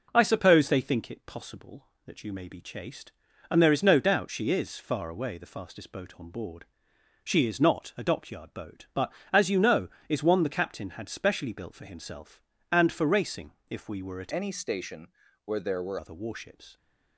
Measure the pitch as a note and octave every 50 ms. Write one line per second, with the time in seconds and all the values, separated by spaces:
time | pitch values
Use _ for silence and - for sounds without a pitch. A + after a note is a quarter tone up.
0 | _ _ - A#3 A3 - A3+ G#3+ - F#3+ F3 D#3+ C#3+ - D3+ C3 B2+ - C#3+ B2
1 | - - B2+ _ _ - - A#2+ - - - F#2 - G2 - D3 _ _ _ _
2 | _ - - - - G#2+ F#2+ F#2+ F#2 F2+ - F2 _ - - - F2 A#2 C#3+ -
3 | - - _ _ _ _ _ _ _ - E3 E3+ E3+ D#3 D3+ C#3 G3 G3+ F3 C#3
4 | B2+ F#3+ G3 B2+ F2 - - - A2+ A#2+ F3+ F#3 G#2 - - - - - B2+ G#2
5 | F2 E2 E2+ F#2 C3 B2 F2+ F2 F2 - - G2+ F2+ - - - F#2+ - - F#2+
6 | F2+ F#2 - - F2+ E2+ F2 A2+ A2+ F2+ E2 E2+ - _ _ _ _ _ _ _
7 | _ _ _ _ _ - - F3 B2+ A2+ G#2+ - C#3+ E3+ A3 - - - _ -
8 | A2+ F3 D#3+ - - - G#2 E2 D#2+ D2+ _ G2 E2 D2+ - _ - _ _ C#3+
9 | B2+ - - - - - - G3+ G3+ D#3+ G3+ F#3 G3 A#3+ A3 B2+ F#2 E2+ _ _
10 | _ _ D#3 C#3 C#3+ E3 F3+ F#3+ E3 C#3+ - - - - - - G#2+ F#2 - -
11 | A2 - - - - G3 G3+ - D3+ A#2+ G2+ - F2+ E2+ - - - - F#2+ D#2+
12 | - - E2 D2 D2+ - - _ _ _ _ _ _ _ F3 F3 E3+ E3 - -
13 | E3 C#3+ F#3+ G#3 - - - - D2+ D2+ _ _ _ _ B2 G#2+ - - G#2+ G2
14 | F#2 F#2+ F#2 F#2 F#2+ - D3 F3 G3+ G3+ F3+ - - - G#2+ F#2+ - - F2+ D#2+
15 | E2 _ _ _ _ _ _ _ _ - G#2+ G#2+ F2 G2 F#2+ F2+ F2+ F#2+ G2 F2
16 | - - E2+ E2+ G#2+ A2+ G#2+ - - - - _ - - - _ _ _ _ _
17 | _ _ _